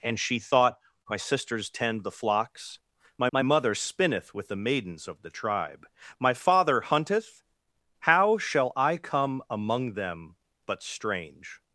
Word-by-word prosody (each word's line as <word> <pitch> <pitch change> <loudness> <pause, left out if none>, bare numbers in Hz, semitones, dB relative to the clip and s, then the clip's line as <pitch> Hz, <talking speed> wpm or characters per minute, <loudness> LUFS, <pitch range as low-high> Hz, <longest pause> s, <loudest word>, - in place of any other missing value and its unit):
And 115 -2 -2
she 120 +1 0
thought, 125 -1 +4 0.3
'My - - -2
sisters 115 -6 -3
tend 115 -3 -3
the - - -6
flocks, 105 -3 -3 0.4
my 125 - +2
my 135 +1 +2
mother 145 -2 +3
spinneth 100 - -1
with 100 -1 -8
the 105 - -6
maidens 100 - -3
of - - -13
the - - -14
tribe, - - -4 0.3
my 130 -1 +3
father 185 +7 +4
hunteth; 200 +9 -1 0.6
how 190 +7 +6
shall 130 - +1
I 145 +5 +2
come 140 -4 -2
among 115 +3 -3
them 85 -5 -8 0.3
but - - -5
strange? 85 -9 -7
125 Hz, 150 wpm, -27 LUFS, 105-140 Hz, 0.6 s, how